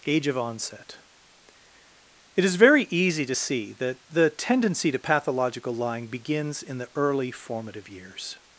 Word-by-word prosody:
Age 150 0 +1
of 140 -3 -1
Onset. 115 -3 -6 1.4
It 190 - +3
is 190 -2 +3
very 255 +8 +9
easy 170 -4 +1
to 130 0 -3
see 125 -4 -2
that 130 0 -5
the 160 -1 +4
tendency 195 -3 +1
to 130 - -2
pathological 130 -5 -1
lying 115 0 -5
begins 150 +5 -5
in 135 -3 -10
the 125 -1 -9
early 140 -3 0
formative 110 -5 -10
years. 95 0 -11
135 Hz, 145 wpm, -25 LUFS, 120-155 Hz, 1.4 s, very